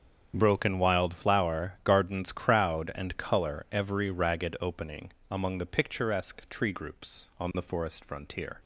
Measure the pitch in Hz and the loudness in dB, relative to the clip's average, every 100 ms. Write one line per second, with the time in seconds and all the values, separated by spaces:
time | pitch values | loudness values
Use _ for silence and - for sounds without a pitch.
0 | - _ _ 92 107 98 104 95 92 90 | -20 _ _ 4 4 6 0 4 4 4
1 | 90 90 104 101 87 80 90 - - 98 | 2 0 4 4 4 0 -4 -4 4 4
2 | 92 95 92 - - 110 92 80 82 - | 4 -4 -6 -2 4 4 4 0 -4 -6
3 | 92 - - 104 82 73 - 104 98 101 | -6 -6 0 0 0 -6 -4 -4 -2 -2
4 | 101 87 85 85 85 - 90 - 78 73 | -2 0 0 0 -4 -4 -6 -4 -8 -8
5 | - - - 98 95 92 87 - - - | -12 -18 -8 -2 -2 -2 -2 -2 -2 -4
6 | 117 98 - - - - 110 90 78 - | -2 -2 -4 -14 -14 -4 -2 -2 -10 -10
7 | - - - _ 87 87 - 87 80 - | -14 -14 -16 _ -4 -4 -4 -4 -4 -6
8 | - 71 73 - 80 - | -10 -12 -8 -8 -8 -10